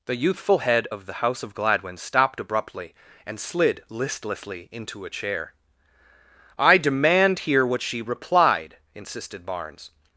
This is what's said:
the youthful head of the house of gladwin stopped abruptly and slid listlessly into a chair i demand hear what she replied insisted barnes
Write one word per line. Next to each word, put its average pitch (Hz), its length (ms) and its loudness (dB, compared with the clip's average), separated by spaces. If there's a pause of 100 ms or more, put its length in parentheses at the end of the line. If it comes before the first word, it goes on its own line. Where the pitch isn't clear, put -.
the 127 100 -4
youthful 180 440 2
head 120 300 2
of 101 160 -8
the 92 80 -12
house 123 300 -2
of 107 120 -12
gladwin 95 440 0
stopped 131 420 0
abruptly 95 540 -6 (320)
and 110 140 -10
slid 160 500 0
listlessly 107 800 -6
into 107 340 -12
a 87 60 -10
chair 95 440 -6 (1040)
i 165 200 8
demand 165 640 4
hear 135 260 2
what 123 160 -2
she - 180 -6
replied 117 760 2 (160)
insisted 101 500 -12
barnes 85 460 -8 (260)